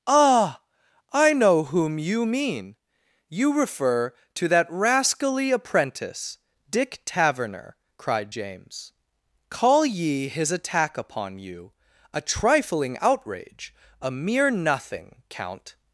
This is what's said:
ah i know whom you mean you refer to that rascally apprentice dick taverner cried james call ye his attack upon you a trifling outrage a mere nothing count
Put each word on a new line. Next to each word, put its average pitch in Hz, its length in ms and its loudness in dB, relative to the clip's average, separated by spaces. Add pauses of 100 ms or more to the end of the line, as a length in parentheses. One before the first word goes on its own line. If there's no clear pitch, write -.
ah 254 540 4 (520)
i 302 180 6
know 196 340 6
whom 156 340 0
you 208 260 -2
mean 220 500 -4 (540)
you 254 240 0
refer 127 640 0 (200)
to 170 120 -4
that 170 240 2
rascally 262 800 0
apprentice 135 880 -2 (320)
dick 240 340 -2
taverner 127 720 -2 (220)
cried 107 340 -4
james 101 600 -12 (580)
call 285 360 4
ye 160 420 -2
his 151 240 -4
attack 170 460 -2
upon 98 420 -8
you 90 320 -16 (420)
a 147 80 -6
trifling 170 760 0
outrage - 760 -4 (280)
a 131 100 -6
mere 226 400 0
nothing 143 760 -4
count - 480 -12 (160)